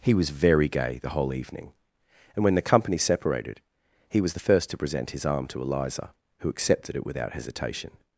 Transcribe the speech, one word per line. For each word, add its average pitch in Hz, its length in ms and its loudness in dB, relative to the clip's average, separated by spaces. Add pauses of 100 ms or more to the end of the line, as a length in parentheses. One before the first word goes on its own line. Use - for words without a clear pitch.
He 120 140 4
was 82 160 2
very 76 360 6
gay 64 360 -4
the 65 80 -6
whole 69 200 -2
evening; - 420 -10 (640)
and 104 80 0
when 98 120 6
the 90 80 2
company 98 340 4
separated, 64 640 -2 (480)
he 110 100 0
was 87 140 0
the 90 60 -8
first 92 320 4
to - 80 -6
present 69 340 -4
his 67 140 -8
arm 71 240 0
to 64 120 -8
Eliza, 67 520 -4 (260)
who - 80 -4
accepted - 480 0
it 71 100 -4
without 60 280 -6
hesitation. 58 580 -8 (280)